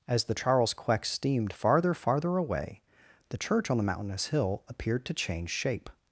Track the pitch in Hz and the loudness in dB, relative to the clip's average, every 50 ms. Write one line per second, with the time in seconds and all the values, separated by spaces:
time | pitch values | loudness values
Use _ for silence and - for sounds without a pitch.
0 | _ - 123 117 - - 110 - - 127 131 131 117 110 - - - - 113 110 | _ 2 0 0 2 0 -4 0 2 4 4 4 4 2 0 -4 2 2 2 2
1 | - - - - - 139 139 123 110 98 - - - 107 131 165 170 180 170 - | 2 -4 -6 -2 0 2 2 2 0 -2 -4 0 4 4 4 6 4 2 0 0
2 | - 117 127 147 165 175 180 185 175 127 92 71 71 - - _ _ _ _ _ | 0 0 2 2 0 0 0 0 0 0 -2 -2 -2 -6 -10 _ _ _ _ _
3 | - _ - _ _ _ - - - - 214 226 - - 131 113 104 101 87 - | -20 _ -20 _ _ _ -8 -8 -2 0 0 0 2 0 0 0 2 0 -2 -2
4 | 104 101 95 92 - - 147 151 113 92 101 - _ - 123 - - 110 113 127 | -4 -6 -6 -6 -4 -2 0 0 0 0 -2 -4 _ -16 -12 -6 -2 -2 -2 -2
5 | - - 165 - - - 87 85 87 87 - - - 139 120 - - - - _ | -2 -4 -6 -4 -4 -4 -4 -4 -4 -6 -6 -4 -2 -2 -4 -4 -8 -14 -18 _
6 | _ _ | _ _